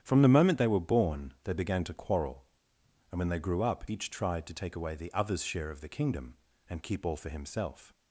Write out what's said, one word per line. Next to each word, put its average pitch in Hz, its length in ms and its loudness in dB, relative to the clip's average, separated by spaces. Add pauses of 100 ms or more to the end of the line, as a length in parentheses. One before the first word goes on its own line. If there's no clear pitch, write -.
From 135 180 6
the 139 60 10
moment 151 300 8
they 120 100 2
were 104 120 4
born 82 540 2 (100)
they 92 100 -4
began 90 320 0
to - 80 -10
quarrel; 73 520 -4 (640)
and 90 80 -4
when 87 100 0
they 87 100 -2
grew 87 220 -2
up 113 280 -2
each - 200 -6
tried 87 380 -4
to 82 60 -14
take 90 220 -8
away 82 200 -6
the 82 180 -12
other's 98 300 -2
share 78 260 -6
of 71 120 -12
the - 80 -14
kingdom, 76 480 -4 (320)
and 85 140 -8
keep 95 220 -6
all 80 100 0
for 78 140 -10
himself. 78 640 -8 (160)